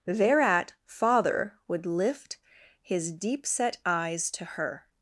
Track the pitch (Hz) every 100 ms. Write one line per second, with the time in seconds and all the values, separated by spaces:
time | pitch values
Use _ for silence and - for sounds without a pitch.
0 | - 214 214 302 247 175 - _ _ -
1 | 220 240 190 - 208 _ - 175 175 170
2 | 202 277 - - _ - - _ _ 180
3 | 165 160 202 277 - - 240 - 180 170
4 | 165 165 - - 175 - 151 139 _ _